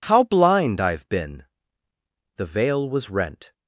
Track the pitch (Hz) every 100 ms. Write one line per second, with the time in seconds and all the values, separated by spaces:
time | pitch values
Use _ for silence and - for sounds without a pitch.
0 | - 226 247 190 175 196 147 101 92 82
1 | _ 95 76 71 _ _ _ _ _ _
2 | _ _ _ - 90 92 131 143 139 135
3 | 131 98 85 - - _